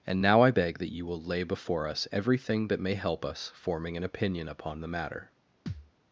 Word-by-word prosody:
And 95 Hz, +1 st, 0 dB
now 105 Hz, +4 st, +9 dB
I 130 Hz, +1 st, +9 dB
beg 85 Hz, -, +2 dB
that -, -, -5 dB
you 85 Hz, +1 st, -7 dB
will 85 Hz, -2 st, -6 dB
lay 90 Hz, +1 st, -2 dB
before 95 Hz, +2 st, -3 dB
us -, -, -2 dB
everything 110 Hz, 0 st, +1 dB
that -, -, 0 dB
may 95 Hz, +1 st, -1 dB
help 100 Hz, -, -3 dB
us -, -, -6 dB
forming 85 Hz, +1 st, -4 dB
an 85 Hz, -, -5 dB
opinion 95 Hz, -3 st, -3 dB
upon 75 Hz, +1 st, -9 dB
the 80 Hz, -, -8 dB
matter." 85 Hz, -1 st, -6 dB
90 Hz, 205 wpm, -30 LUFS, 85-100 Hz, -, now